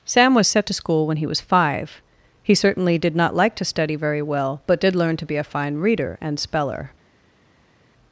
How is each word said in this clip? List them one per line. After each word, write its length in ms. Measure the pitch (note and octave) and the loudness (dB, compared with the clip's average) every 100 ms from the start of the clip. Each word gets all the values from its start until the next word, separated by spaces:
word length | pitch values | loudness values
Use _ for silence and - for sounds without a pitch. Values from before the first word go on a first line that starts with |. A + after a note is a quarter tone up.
Sam 280 | - A#3+ B3+ | 0 4 6
was 140 | B3+ F#3+ | 6 4
set 200 | G#3+ - | 0 -2
to 60 | |
school 340 | G3 - D#3+ D#3 | -6 -2 0 0
when 100 | D#3 | -2
he 100 | D3+ | -2
was 140 | D#3 | -4
five. 600 | - F3+ D#3 C3+ - - _ _ _ _ | 0 2 2 -2 -8 -16 _ _ _ _
He 120 | - | 2
certainly 420 | G3 G3 - F3+ E3+ | 4 4 2 0 2
did 180 | E3+ | 0
not 200 | D#3+ E3 | 0 0
like 200 | - G#3+ - | 2 0 0
to 80 | |
study 300 | - - D3+ | -6 -4 -4
very 280 | D3+ D3+ D3 | -2 -2 -4
well 400 | D3 C#3+ C3+ D3 - | -2 -2 -4 -4 -2
but 140 | E3 | 2
did 140 | G3 | 2
learn 220 | F3+ E3 D#3+ | 2 0 -2
to 100 | D#3 | -4
be 100 | D3 | -6
a 60 | |
fine 340 | D3 D3 C#3+ D3 | -4 -6 -4 -2
reader 400 | G3 G#3+ B2+ E2+ | -2 0 -4 -6
and 180 | D3+ D3 | -8 -6
speller. 520 | - D#3+ C#3 - C3+ _ _ _ _ _ _ _ _ _ _ _ _ | -4 -4 -4 -6 -12 _ _ _ _ _ _ _ _ _ _ _ _